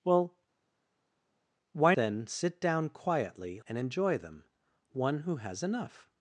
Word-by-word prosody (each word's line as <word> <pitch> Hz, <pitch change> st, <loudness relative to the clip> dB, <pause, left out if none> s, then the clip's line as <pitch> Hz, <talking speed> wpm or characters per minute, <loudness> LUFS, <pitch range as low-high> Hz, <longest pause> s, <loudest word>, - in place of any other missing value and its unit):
"Well, 175 Hz, 0 st, +4 dB, 1.4 s
why 165 Hz, +2 st, +7 dB
then 110 Hz, -1 st, 0 dB
sit 175 Hz, +8 st, -2 dB
down 160 Hz, -3 st, +2 dB
quietly 105 Hz, -, -3 dB
and 115 Hz, -, -6 dB
enjoy 165 Hz, +9 st, +1 dB
them, 80 Hz, -3 st, -16 dB, 0.5 s
one 135 Hz, +3 st, 0 dB
who 170 Hz, +2 st, -2 dB
has 175 Hz, -, -7 dB
enough?" 225 Hz, +7 st, -4 dB
155 Hz, 125 wpm, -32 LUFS, 115-175 Hz, 1.4 s, why